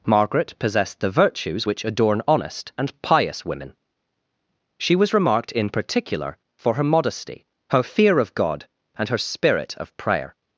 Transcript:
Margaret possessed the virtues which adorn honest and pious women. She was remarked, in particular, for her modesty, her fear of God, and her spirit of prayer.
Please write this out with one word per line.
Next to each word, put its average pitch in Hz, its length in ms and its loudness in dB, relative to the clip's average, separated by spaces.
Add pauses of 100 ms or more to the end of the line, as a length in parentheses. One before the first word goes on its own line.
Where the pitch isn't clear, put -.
Margaret 107 540 0
possessed 104 400 -2
the 101 100 -2
virtues 107 580 0
which 104 200 -4
adorn 110 420 2
honest 113 520 -2
and 135 140 -4 (100)
pious 113 420 0
women. 71 280 -8 (1040)
She - 180 0
was 202 180 2
remarked, 135 400 2
in 107 160 0
particular, 85 680 -4 (200)
for 113 180 0
her 143 100 -2
modesty, 147 600 -2 (260)
her 127 120 4
fear 202 360 4
of 113 160 -2
God, 78 320 -2 (300)
and 107 120 -4
her 113 100 -2
spirit - 580 -2
of - 200 -12
prayer. 76 380 -2 (220)